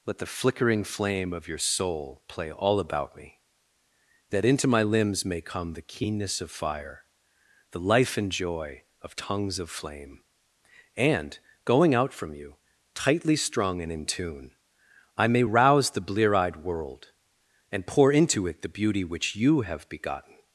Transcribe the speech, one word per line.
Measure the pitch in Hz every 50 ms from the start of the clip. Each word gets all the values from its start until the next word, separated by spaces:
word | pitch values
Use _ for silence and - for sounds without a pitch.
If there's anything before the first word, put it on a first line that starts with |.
| _
Let | - 101
the | - 92
flickering | - - - - 131 - - 127 117 113 104 98
flame | - - - 104 101 98 95 92 90
of | 87 85 80
your | - 80 73
soul | - - - - 95 90 85 78 71 67 67 _ _
play | - - - 82 78
all | 76 - 95 101 104 101
about | 87 76 78 73 69 - -
me, | 76 73 - _ _ _ _ _ _ _ _ _ _ _ _ _ _ _ _ _ _ _ _
That | - 98 95
into | 120 139 135 -
my | 139 120 113
limbs | 107 104 107 110 107 104 98 92 -
may | 98 90 82
come | - - - 92 87 85 80
the | 80 - -
keenness | - - 113 104 107 104 101 95 - -
of | 90 80
fire, | - - 82 78 76 76 71 71 65 - _ _ _ _ _ _ _ _ _ _ _ _ _ _
The | - 87
life | 87 95 110 123 131 - -
and | 117 104 98
joy | 90 - 92 87 85 80 78 73 67 - _ _ _ _
of | - 85 -
tongues | - - - 101 101 101 98 90 92
of | 87 80
flame, | - - - 78 73 71 71 71 65 _ _ _ _ _ _ _ _ _ _ _ _ - _ _ _
And, | 101 120 151 147 90 76 73 - - _ _ _ _ _
going | - 120 139 175 165 131
out | 120 131 139 -
from | - - 80 76
you, | 73 73 71 - _ _ _ _ _ _ _ _
tightly | - - 135 151 170 - 156 156
strung | 139 - - - 120 101 95 90 87
and | 85 80
in | 82 78 76
tune, | - - - 90 85 78 69 69 71 _ _ _ _ _ _ _ _ _ _ _ _ _ -
I | 107 113
may | 120 123
rouse | 123 107 104 117 123 139 143 147 127 -
the | - 104
blear | 90 101 98 110 110 104 104
eyed | 95 90 90 80
world, | 76 76 90 85 80 78 67 64 - - _ _ _ _ _ _ _ _ _ _ _ _ _
And | - 101 92
pour | - - 147 139 135
into | 143 147 170 151 - 113 92
it | 87 80 _
the | -
beauty | 92 - 98 104 107 101 101 92
which | 80 85 82 - - -
you | 101 113 139 160 143
have | 107 90 82 73 -
begotten. | _ 78 76 - 73 69 67 - - - - _ _